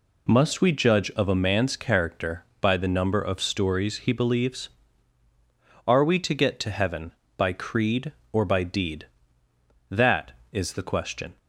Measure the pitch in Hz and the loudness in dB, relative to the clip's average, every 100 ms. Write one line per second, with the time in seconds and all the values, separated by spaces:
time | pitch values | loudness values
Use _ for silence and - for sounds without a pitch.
0 | _ _ - 117 156 - 185 143 120 107 | _ _ 4 4 4 2 2 4 4 4
1 | 98 - 98 92 92 101 131 - - 98 | 2 -2 0 2 2 2 0 -4 0 0
2 | 82 - 85 87 _ _ 101 92 92 90 | 0 -4 -8 -8 _ _ 0 2 0 0
3 | 95 101 87 95 - - 95 92 104 - | 0 -2 -2 -4 -4 -2 0 0 -4 -4
4 | - 117 120 120 123 127 - _ _ _ | -4 -2 -2 0 -2 -6 -16 _ _ _
5 | _ _ _ _ _ _ _ - - 127 | _ _ _ _ _ _ _ -8 2 2
6 | 147 185 - 147 135 - 113 95 95 82 | 4 0 -2 0 0 0 -8 -2 -2 -2
7 | 82 _ _ - 95 90 - 113 110 123 | -10 _ _ -2 -2 0 -4 -2 0 -2
8 | 147 _ _ 110 95 95 90 101 85 78 | -6 _ _ -2 2 0 0 -2 -4 -6
9 | - _ _ _ _ _ _ _ _ 101 | -16 _ _ _ _ _ _ _ _ 2
10 | 123 87 - - _ 107 87 - - 92 | 4 2 -4 -20 _ -6 -4 -8 -4 -4
11 | - - 82 - | -4 -10 -12 -14